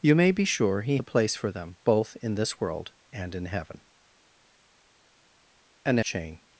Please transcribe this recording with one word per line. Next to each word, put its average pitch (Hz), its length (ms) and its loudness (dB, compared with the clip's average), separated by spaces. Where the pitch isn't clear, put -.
You 151 120 8
may 175 160 6
be 196 140 0
sure 101 360 0
He 139 160 -2
a 127 60 -2
place 110 320 0
for 104 160 -4
them, 90 320 -12
both 110 360 2
in 113 140 -4
this 107 260 -4
world 82 340 -6
and 92 240 -10
in 90 100 -6
Heaven. 87 360 -8
An 123 140 2
Chain. 82 420 -6